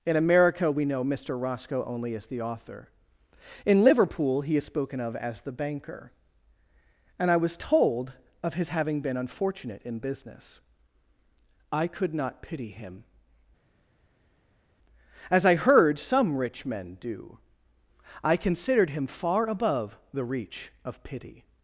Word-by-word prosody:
In 165 -1 +1
America, 175 +1 +5
we 145 0 -1
know 135 -3 -1
Mister 140 0 -3
Roscoe 130 +1 -4
only 120 -1 -5
as 110 -1 -10
the 120 +1 -7
author; 115 0 -9 0.8
in 200 0 +7
Liverpool 160 - +5
he 150 +1 0
is 145 - 0
spoken 140 -3 -5
of 115 -2 -5
as 120 -3 -7
the 140 - -8
banker; 145 +2 -8 1.1
and 180 0 +1
I 170 - +6
was 170 0 -1
told 130 - +2 0.3
of 170 -1 -3
his 175 -2 -3
having 155 -2 -1
been 130 -3 -3
unfortunate 125 - -5
in 115 -1 -7
business. 135 - -10 1.1
I 155 +2 0
could 175 -1 -4
not 135 -5 -4
pity 130 -10 -9
him, 95 -1 -15 2.3
as 185 +1 +6
I 180 - +8
heard 170 - +7
some 240 - +1
rich 125 -3 -4
men 90 -2 -8
do. 115 -4 -10 0.8
I 160 +2 +4
considered 190 - +2
him 140 -2 -4
far 190 - -1
above 190 - -1 0.2
the 135 -2 -3
reach 120 -6 -7
of - - -10
pity. - - -14
145 Hz, 140 wpm, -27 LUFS, 125-175 Hz, 2.3 s, I